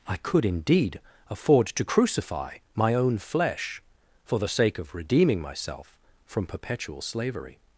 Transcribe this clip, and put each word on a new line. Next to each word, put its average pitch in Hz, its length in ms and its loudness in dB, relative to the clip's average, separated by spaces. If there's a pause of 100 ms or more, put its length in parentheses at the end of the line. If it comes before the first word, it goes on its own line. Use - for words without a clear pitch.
I 92 100 -4
could - 280 2
indeed 98 540 2 (300)
afford 127 380 4
to - 180 -6
crucify - 720 0 (200)
my 113 200 4
own 123 240 2
flesh - 640 -4 (420)
for 117 140 -2
the 101 100 -2
sake 113 300 2
of 85 160 -12
redeeming 110 460 2
myself 69 520 -10 (340)
from 95 200 -4
perpetual - 540 -8
slavery. 113 580 -8 (180)